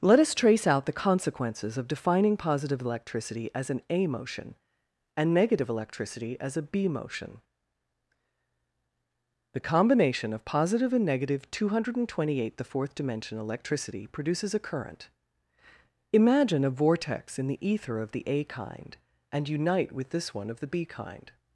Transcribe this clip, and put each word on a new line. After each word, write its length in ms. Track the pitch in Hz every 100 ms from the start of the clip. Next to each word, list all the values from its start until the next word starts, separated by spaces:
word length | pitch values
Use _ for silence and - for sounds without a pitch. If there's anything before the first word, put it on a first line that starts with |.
Let 160 | 180 254
us 140 | 311
trace 320 | - 233 214
out 220 | 175 139 143
the 60 |
consequences 840 | - 202 185 - - 120 110 104 117
of 100 | 123
defining 480 | 147 185 180 208
positive 460 | 208 170 143 143 135
electricity 680 | 123 117 - 117 - 110 113
as 160 | 127 131
an 140 | 131 -
A 160 | 170 185
motion 480 | 120 - - - - _ _ _ _ _
and 160 | - 160
negative 380 | 170 226 180 127
electricity 720 | 113 107 - 104 - 113 123
as 160 | 156 160
a 60 |
B 240 | 147 196 196
motion. 520 | 131 - - - 113 _ _ _ _ _ _ _ _ _ _ _ _ _ _ _ _ _ _ _ _ _
The 60 | 131
combination 760 | - 165 220 262 147 120 110
of 100 | 110
positive 480 | - 147 170 226 254
and 140 | 247
negative 460 | 185 131 139 139 -
two 180 | - 208
hundred 380 | 220 226 240 240
twenty 280 | - 151
eight 220 | 139 113 -
THE 60 |
FOURTH 320 | 127 135 139
DIMENSION 420 | - 139 110 - 110
electricity 720 | 107 110 - 147 - 104 107
produces 480 | - 147 175 202
a 40 | 208
current. 500 | - 147 - - - _ _ _ _ _ - - _ _ _
Imagine 540 | 220 226 277 254 156
a 60 | 135
vortex 680 | 131 151 170 - 117 - -
in 80 |
the 140 | 131 -
ether 380 | 196 214 - 113
of 120 | 110
the 120 | 120
A 200 | - 143
kind 520 | 147 123 101 - - - _ _ _
and 160 | 143 147
unite 440 | 151 160 185 -
with 180 | - 131
this 240 | 170 -
one 160 | 104 101
of 120 | -
the 60 | 143
B 160 | 175
kind. 480 | 165 - 107 95 - _ _